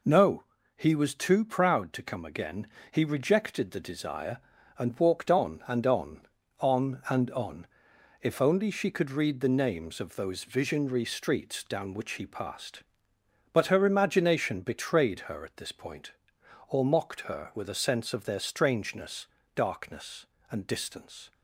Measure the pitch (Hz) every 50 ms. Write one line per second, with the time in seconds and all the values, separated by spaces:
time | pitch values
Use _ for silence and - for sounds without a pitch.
0 | _ 147 151 185 202 170 90 - - _ _ _ _ _ _ _ - 156 160 147
1 | 147 139 - - - - 185 208 220 220 - - 180 180 165 117 92 82 - -
2 | - - - 92 82 78 80 - 95 78 82 101 113 - _ - - - - 156
3 | 160 147 147 143 123 - 202 214 214 - - - 113 92 - 98 82 95 87 -
4 | - 78 73 78 76 87 123 - _ _ _ _ _ _ _ - 127 120 120 -
5 | 170 170 165 - - - 175 185 123 82 80 80 - - 123 120 113 127 127 98
6 | 73 73 78 - - _ _ _ _ _ _ _ - 135 131 127 135 135 127 -
7 | - - 135 127 123 123 - 131 110 92 73 82 90 _ _ _ _ _ _ _
8 | - _ _ _ - 151 - - 135 143 170 196 220 214 - - - 196 - -
9 | 170 139 131 147 151 151 143 127 135 131 127 135 139 123 92 82 82 80 - -
10 | 104 85 - - 101 95 92 - - - - 127 135 - 165 147 147 135 127 123
11 | 113 - - - - - 147 104 - _ - - - _ 117 101 98 98 95 104
12 | 107 - - - 101 - - - 98 71 - - - - - - _ _ _ _
13 | _ _ _ _ _ _ _ _ _ _ - 165 151 - 180 190 196 202 196 202
14 | 202 165 - 190 170 175 170 135 - - 117 90 - - 110 - - - - 165
15 | 143 110 90 - - - 87 76 76 78 _ - 82 - - _ - 85 78 73
16 | - - - _ _ _ _ _ _ - - - - _ - 135 131 135 156 165
17 | - - - - - - - 71 76 - - 107 98 95 98 - - - 127 117
18 | 110 - - 110 - - 101 95 - - - - 165 139 127 107 95 - - 101
19 | 78 - - - - _ _ _ _ _ _ - 120 98 85 - - - - -
20 | - - - - - _ _ _ _ _ - 107 92 - 113 - - - - -
21 | - - - - - - _ _